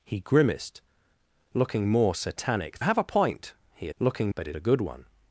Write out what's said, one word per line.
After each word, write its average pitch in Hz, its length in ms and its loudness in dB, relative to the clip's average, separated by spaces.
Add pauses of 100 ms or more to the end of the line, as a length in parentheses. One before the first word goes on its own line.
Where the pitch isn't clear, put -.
He 104 160 -6
grimaced, 131 640 2 (720)
looking 113 360 0
more 107 260 4
satanic 92 680 -4
have 214 160 0
a 202 60 0
point," 160 500 -2 (220)
he 82 240 -8
looking, 113 360 0
"but 82 140 -6
it 76 80 -8
a 78 40 -8
good 117 220 2
one. 64 240 -8 (240)